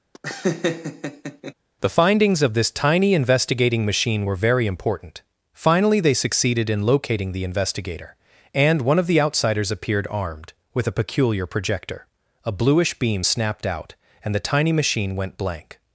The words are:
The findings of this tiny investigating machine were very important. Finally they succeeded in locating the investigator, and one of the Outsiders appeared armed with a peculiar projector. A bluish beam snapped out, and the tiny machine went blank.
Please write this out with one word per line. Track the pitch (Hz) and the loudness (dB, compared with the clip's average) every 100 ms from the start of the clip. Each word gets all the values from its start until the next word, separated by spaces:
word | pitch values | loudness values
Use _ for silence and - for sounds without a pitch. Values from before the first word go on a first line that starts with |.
| _ - 143 - 190 160 170 165 156 - 143 - 143 - 139 - _ _ | _ -16 -12 -4 -4 0 -4 -4 -10 -10 -14 -12 -18 -14 -16 -16 _ _
The | 123 | 0
findings | - 170 208 208 175 | 4 4 4 4 4
of | 139 | 2
this | 110 110 | 2 -2
tiny | - 143 175 196 | 0 2 4 4
investigating | 180 123 127 - 120 120 117 104 | 2 4 2 2 2 2 2 0
machine | 98 113 107 | 0 0 0
were | 98 | -2
very | 95 110 127 110 | 0 2 2 0
important. | 92 117 92 82 - _ _ _ | -2 -2 -2 -8 -20 _ _ _
Finally | - 160 175 208 214 | -2 2 4 4 4
they | 160 | 2
succeeded | 131 117 - 127 117 110 | 0 -2 0 0 0 0
in | 104 | 0
locating | 104 139 - 107 95 | 2 0 0 -4 -2
the | 92 | -4
investigator, | 92 92 95 - 90 82 - _ _ _ _ | -4 -2 -2 -4 -8 -10 -14 _ _ _ _
and | 135 147 160 | 0 2 2
one | 123 165 | 2 0
of | 175 | 2
the | 156 | 2
Outsiders | 147 - 113 107 98 | 2 0 0 0 -2
appeared | 104 - 104 95 | -4 -2 -2 -2
armed | 104 90 78 - _ _ | -4 -6 -8 -16 _ _
with | 127 117 | -4 -2
a | - | -2
peculiar | 110 - 123 104 90 | -2 0 2 0 -2
projector. | 107 98 95 - 90 - _ _ _ | -4 -2 -4 -6 -14 -14 _ _ _
A | - | -8
bluish | 95 120 156 170 - | 0 2 4 2 -2
beam | 117 101 | -2 0
snapped | 87 - 110 107 101 | -2 -2 -2 -2 -4
out, | 82 - - _ _ | -6 -10 -20 _ _
and | 107 | -4
the | 104 | -4
tiny | - 143 160 | 0 0 2
machine | 156 147 117 98 95 | 0 0 -2 -2 -4
went | 95 - | -6 -4
blank. | 95 82 _ - _ | -6 -6 _ -20 _